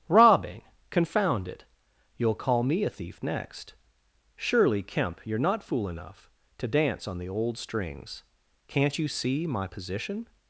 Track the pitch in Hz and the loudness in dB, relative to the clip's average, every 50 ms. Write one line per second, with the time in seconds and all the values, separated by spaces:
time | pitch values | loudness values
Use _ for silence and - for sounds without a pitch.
0 | _ - 160 214 233 233 196 117 - 78 90 104 - - _ _ _ _ - 185 | _ 4 8 8 10 10 8 6 2 -6 -12 -14 -18 -20 _ _ _ _ 2 2
1 | 170 - - 214 208 - 127 104 92 98 - - - _ _ _ _ _ _ _ | 2 2 2 0 2 2 0 0 -2 -6 -10 -12 -16 _ _ _ _ _ _ _
2 | _ _ _ - 120 113 110 - - 135 123 120 120 131 156 208 208 - - - | _ _ _ 0 0 0 2 0 0 0 2 2 2 0 0 0 -2 -4 -4 -6
3 | 85 87 - - - 151 165 117 - - - - - - - _ _ _ _ _ | -10 -10 -10 -8 -6 -6 -4 -6 -6 -10 -14 -18 -18 -18 -20 _ _ _ _ _
4 | _ _ _ _ _ _ _ - - - - 240 208 139 107 104 92 - - 160 | _ _ _ _ _ _ _ -8 -4 0 4 4 4 4 4 0 -2 -4 -2 -2
5 | 127 90 85 - - 110 107 110 135 180 214 214 - - 156 123 104 92 85 80 | -2 -2 -4 -8 -6 -4 -2 0 2 0 0 -2 -4 -4 -2 -2 -2 -2 -4 -8
6 | 87 85 98 - - _ _ _ _ _ _ - - 110 117 147 156 131 98 - | -10 -14 -18 -20 -20 _ _ _ _ _ _ -8 -6 0 0 2 2 0 -2 -4
7 | - 107 92 87 90 90 95 107 113 120 113 - - - - 110 95 80 71 69 | -6 -8 -6 -6 -6 -4 -4 -2 -2 -2 -4 -6 -10 -6 -4 -4 -4 -4 -8 -12
8 | - - - - _ _ _ _ _ _ _ _ _ - - 143 139 147 - - | -14 -16 -18 -18 _ _ _ _ _ _ _ _ _ -4 0 0 0 2 0 -2
9 | 156 147 - - - 131 131 147 170 165 127 101 95 98 - 104 90 90 92 104 | -4 -4 -4 -4 -4 -4 -4 -2 -4 -4 -4 -4 -4 -6 -8 -12 -8 -6 -6 -6
10 | - - 202 220 233 _ _ _ _ | -6 -6 -8 -8 -10 _ _ _ _